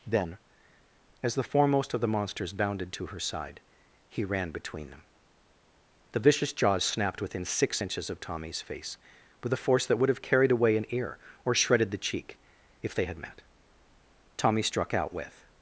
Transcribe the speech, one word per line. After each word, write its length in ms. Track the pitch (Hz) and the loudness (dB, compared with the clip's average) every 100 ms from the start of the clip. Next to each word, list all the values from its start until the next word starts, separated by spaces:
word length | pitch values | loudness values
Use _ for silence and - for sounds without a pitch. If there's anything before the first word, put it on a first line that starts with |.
Then, 320 | - 107 85 85 _ _ _ _ _ _ _ _ | 0 0 0 -8 _ _ _ _ _ _ _ _
as 120 | 123 | -2
the 80 | 135 | -2
foremost 520 | - 143 143 139 135 | 0 2 4 2 0
of 60 | 120 | -2
the 80 | 110 | 0
monsters 460 | 107 101 - 90 | 0 -2 -4 -6
bounded 380 | 98 101 101 90 | -2 -2 -2 -6
to 120 | - 92 | -8 -10
her 140 | 92 | -8
side, 400 | - 87 73 73 _ _ _ _ _ | -6 -6 -8 -12 _ _ _ _ _
he 160 | - | -6
ran 260 | 98 98 90 | -2 -2 -2
between 380 | 80 - 80 71 | -6 -8 -10 -12
them. 140 | 69 _ _ _ _ _ _ _ _ _ _ _ | -16 _ _ _ _ _ _ _ _ _ _ _
The 80 | 117 | 4
vicious 320 | 123 143 147 | 6 6 -2
jaws 320 | - 107 95 | 2 2 2
snapped 380 | - - 101 - | 0 0 -2 -2
within 220 | 98 95 | -6 -4
six 380 | 90 - 135 - | -4 0 0 0
inches 300 | 95 - 85 | -4 -6 -6
of 100 | 87 | -8
Tommy's 420 | - 80 80 - | -6 -8 -6 -10
face, 340 | - 73 - - - - - _ | -10 -10 -10 -16 -20 -20 -20 _
with 80 | 120 | -4
a 100 | 127 | -2
force 240 | - 127 - | 2 2 4
that 120 | 120 | 2
would 120 | 131 | 2
have 120 | 123 | 0
carried 300 | - 131 131 | 2 4 6
away 240 | 120 113 110 | 6 4 4
an 100 | 110 | 0
ear, 280 | 123 98 - - - | -4 -4 -10 -18 -6
or 100 | 127 | 0
shredded 380 | 120 - 120 110 | 0 4 4 4
the 60 | 101 | 0
cheek, 420 | - 85 - - _ _ _ _ | -4 -6 -8 -20 _ _ _ _
if 120 | 107 | -4
they 120 | - 87 | -2 -2
had 120 | 82 | -6
met. 240 | - - _ _ _ _ _ _ _ _ _ - | -12 -16 _ _ _ _ _ _ _ _ _ 0
Tommy 260 | 120 110 | 2 2
struck 320 | 104 - 85 | 0 -2 0
out 180 | 101 80 | 0 -2
with 360 | 87 71 - - _ | -6 -10 -16 -20 _